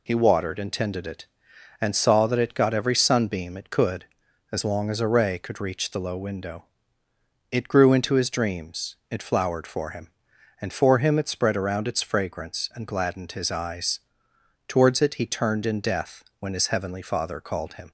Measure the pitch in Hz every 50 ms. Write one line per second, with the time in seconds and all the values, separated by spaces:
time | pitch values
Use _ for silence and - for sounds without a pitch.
0 | _ - 117 117 117 107 92 82 85 80 - - 101 101 - - 113 104 95 92
1 | 85 85 76 - - _ _ _ _ _ - - - - - _ 113 104 101 -
2 | - 120 107 110 110 113 123 120 120 - - - 113 110 113 110 104 123 123 -
3 | - - 131 120 113 107 107 92 87 90 90 98 - _ - - 123 92 92 85
4 | - _ _ _ _ _ _ _ _ _ - 98 - 107 101 104 104 107 107 107
5 | 117 107 117 120 110 98 92 90 - - 104 - 101 95 90 - - - - 101
6 | 92 90 90 92 98 101 101 95 90 87 82 87 _ _ _ _ _ _ _ _
7 | _ _ _ _ _ _ _ _ _ _ - 123 - - - 143 135 131 131 127
8 | 123 - 143 131 123 - - 127 117 104 92 87 78 82 - - - - - _
9 | _ _ 113 107 - - 131 101 92 90 85 82 78 - - 90 80 76 - 87
10 | 85 _ _ _ _ _ _ _ _ _ _ _ - 95 - - 143 131 131 120
11 | 131 156 151 151 147 - - _ 123 110 104 101 95 98 101 104 107 123 120 -
12 | - - - 104 95 90 - - 80 85 - - - - - 123 113 - 104 95
13 | 92 87 90 95 92 85 - 101 87 - 92 82 85 85 85 87 87 - - -
14 | _ _ _ _ _ _ _ _ _ _ _ _ _ - - 131 127 131 127 -
15 | 151 147 - - 120 - - - 123 110 110 107 104 117 107 104 98 110 95 85
16 | 82 - - - _ _ _ _ - 98 95 90 - - - 95 95 90 90 92
17 | 90 - - 85 80 87 82 80 _ - 104 85 78 76 - - 98 -